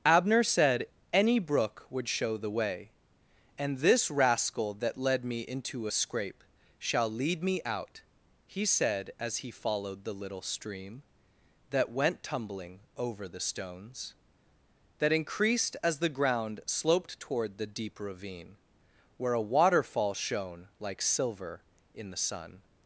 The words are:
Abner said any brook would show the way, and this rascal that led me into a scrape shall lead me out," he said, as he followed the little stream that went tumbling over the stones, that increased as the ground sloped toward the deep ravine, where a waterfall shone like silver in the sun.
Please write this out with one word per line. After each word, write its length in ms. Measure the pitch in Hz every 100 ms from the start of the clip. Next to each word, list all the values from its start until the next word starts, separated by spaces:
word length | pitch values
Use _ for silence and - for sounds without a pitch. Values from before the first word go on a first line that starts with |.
Abner 400 | 151 170 180 226
said 440 | 226 - 143 123 - _ _
any 240 | 185 220 240
brook 480 | 156 143 107 - -
would 180 | 131 120
show 260 | - 117
the 140 | 110 107
way, 440 | 110 107 92 98 _ _ _ _ _ _ -
and 220 | 143 131
this 300 | 156 240 -
rascal 640 | 143 127 117 - - 107
that 200 | 104 117
led 300 | - 131 131
me 160 | 123 117
into 460 | - 131 - 127
a 60 | 107
scrape 520 | - - 120 101 - - _ _ _
shall 300 | - 135 113
lead 340 | 113 147 175
me 200 | 185 185
out," 380 | 120 104 87 - _ _ _ _
he 220 | _ 190 208
said, 440 | - 123 101 98 -
as 200 | 117 -
he 120 | 123
followed 540 | - 117 104 101 98
the 80 | 101
little 300 | 98 98 95
stream 600 | - - 107 95 95 123 - _ _ _ _ _ _
that 200 | 135 -
went 320 | 120 151 -
tumbling 600 | - 139 107 98 87 92 -
over 320 | - 123 104 95
the 140 | 90
stones, 760 | - - 92 90 107 131 - - _ _ _ _ _ _ _ _
that 140 | 151
increased 640 | 160 151 - 214 233 - -
as 160 | 170 143
the 120 | 165
ground 500 | 131 139 120 110 104 -
sloped 520 | - 156 180 175 -
toward 380 | - 123 110 98
the 100 | 104
deep 320 | 104 110 -
ravine, 600 | 101 90 98 87 87 98 _ _ _ _ _ -
where 160 | 123
a 80 | 117
waterfall 720 | 104 135 180 175 - 123 104
shone 560 | 98 - 110 95 87 92 _
like 220 | 104 98
silver 640 | - - 127 98 90 87 _ _ _
in 160 | - 101
the 120 | 90
sun. 440 | - 92 85 92 _ _